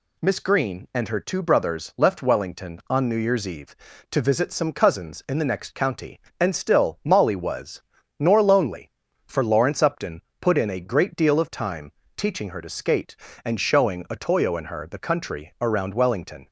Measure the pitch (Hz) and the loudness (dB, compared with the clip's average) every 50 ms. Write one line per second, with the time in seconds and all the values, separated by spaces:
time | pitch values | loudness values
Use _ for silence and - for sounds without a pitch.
0 | _ _ _ _ - 185 190 - _ - 202 185 127 101 90 92 - _ - 123 | _ _ _ _ -2 0 0 0 _ 2 2 2 2 -2 -4 -8 -12 _ -4 -4
1 | 117 - 113 101 - - - 185 175 - 147 117 90 85 82 80 - - _ - | -2 0 -2 -4 -4 -2 -4 -4 2 4 4 4 4 0 -4 -4 -8 -12 _ 2
2 | 139 - 180 - 135 123 117 107 98 92 85 - 95 87 85 85 _ _ 127 135 | 2 2 2 0 2 2 2 2 2 -4 -6 -8 -10 -10 -10 -12 _ _ 0 0
3 | 131 120 113 113 110 117 123 117 104 98 85 73 71 - - _ - - - - | 0 0 0 -2 0 0 0 -2 -2 -4 -8 -8 -12 -16 -20 _ -20 -20 -20 -20
4 | _ _ - 151 117 143 135 151 175 - - - 165 160 147 - 220 202 131 101 | _ _ -2 0 2 2 2 2 -2 -4 -4 -4 -4 -4 0 4 2 2 2 0
5 | 87 78 78 - _ - 135 156 156 135 107 - - - _ - 135 135 123 - | -10 -10 -12 -14 _ -6 -4 -2 0 -2 -2 -4 -6 -16 _ -2 -2 -2 -2 -6
6 | 143 135 - _ _ _ _ _ 175 190 180 - - - 208 143 104 82 80 _ | -12 -14 -16 _ _ _ _ _ 0 0 0 -4 0 2 4 4 4 2 -2 _
7 | _ 147 180 202 165 117 101 90 85 85 71 64 69 - - - _ _ _ _ | _ 2 4 4 4 2 0 -2 -2 -4 -4 -6 -10 -14 -18 -20 _ _ _ _
8 | _ _ _ _ 143 165 202 220 208 196 196 196 165 110 85 78 - _ _ _ | _ _ _ _ 4 4 6 6 6 6 4 4 4 0 -4 -8 -14 _ _ _
9 | _ _ _ _ _ _ - 143 123 110 110 110 120 139 151 - 156 143 - _ | _ _ _ _ _ _ -2 0 2 4 4 4 4 4 2 2 2 2 2 _
10 | - 87 82 82 _ _ _ _ - 180 175 151 117 104 95 95 87 95 120 143 | -8 -8 -8 -12 _ _ _ _ 0 0 2 2 0 -2 -4 -6 -6 0 0 0
11 | 180 - - - 160 151 143 156 160 - - - 120 98 87 76 73 73 _ _ | 0 0 0 0 2 2 2 2 0 -4 -6 -8 -6 -6 -6 -8 -12 -16 _ _
12 | _ _ _ - - - - - 107 95 85 90 82 80 - - - - 156 110 | _ _ _ -6 -6 -4 -4 -4 -8 -8 -8 -10 -10 -10 -12 -6 0 0 0 0
13 | - - - _ - - - - _ 120 117 107 - - - 147 131 107 90 90 | 0 -8 -18 _ -20 -20 -20 -10 _ -4 -4 -2 0 2 2 4 2 2 -2 -6
14 | 87 - 110 - - - 185 185 131 95 87 82 80 78 87 78 76 82 - 92 | -8 -8 -10 -6 -2 -2 0 2 2 0 -2 -4 -6 -8 -10 -10 -10 -10 -12 -12
15 | - - 165 175 - - 82 73 76 - _ _ 120 120 107 101 95 98 98 113 | -4 -4 -4 -4 -4 -6 -8 -8 -8 -14 _ _ 0 0 0 0 -2 -2 0 0
16 | 123 127 113 92 82 - 78 69 67 _ | 2 2 2 -2 -6 -10 -14 -16 -16 _